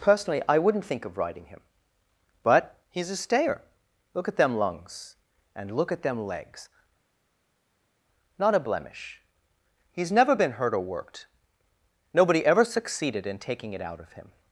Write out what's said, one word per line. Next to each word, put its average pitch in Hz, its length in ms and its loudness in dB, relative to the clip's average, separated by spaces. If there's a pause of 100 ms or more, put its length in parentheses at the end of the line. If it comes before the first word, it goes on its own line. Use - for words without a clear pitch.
Personally, 202 480 2
I 151 80 6
wouldn't 202 260 2
think - 220 -6
of 92 140 -8
riding 85 260 -6
him. 80 140 -20 (840)
But 135 320 4 (140)
he's 180 220 -6
a 196 40 -6
stayer. - 460 -2 (540)
Look 175 120 -4
at 208 80 -6
them 131 220 2
lungs. 90 580 -6 (400)
And 101 200 -10
look 165 160 -2
at 175 100 -6
them 120 240 -4
legs. - 440 -12 (1700)
Not 208 160 2
a 175 60 2
blemish. 95 600 -8 (720)
He's 175 180 -4
never 254 240 4
been 175 180 2
hurt 117 200 -2
or 98 80 0
worked. - 460 -10 (880)
Nobody 170 320 4
ever 202 180 6
succeeded 113 600 -4
in 98 100 -6
taking 113 380 -10
it 92 80 -10
out 85 180 -10
of 82 120 -20
him. 87 200 -20 (180)